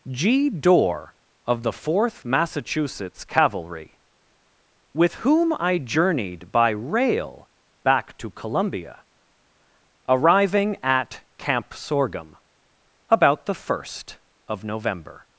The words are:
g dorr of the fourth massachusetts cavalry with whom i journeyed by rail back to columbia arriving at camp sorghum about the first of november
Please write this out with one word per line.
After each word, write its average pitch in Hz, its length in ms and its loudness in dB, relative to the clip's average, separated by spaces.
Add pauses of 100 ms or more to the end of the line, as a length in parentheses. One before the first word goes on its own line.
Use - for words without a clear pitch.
g 220 420 0
dorr 135 640 2 (320)
of 120 160 0
the 113 100 0
fourth 202 540 -2
massachusetts 139 960 -2
cavalry 87 800 -2 (920)
with 170 220 2
whom 320 440 2
i 180 180 0
journeyed 120 720 0
by 117 200 4
rail 110 800 -2 (340)
back 131 320 0
to 110 140 -10
columbia 113 680 -6 (1080)
arriving 190 760 2
at 131 420 -2 (120)
camp - 380 -4
sorghum 90 640 -4 (720)
about 156 340 2
the 196 100 -6
first - 680 -10 (280)
of 107 160 -8
november 104 640 -6 (120)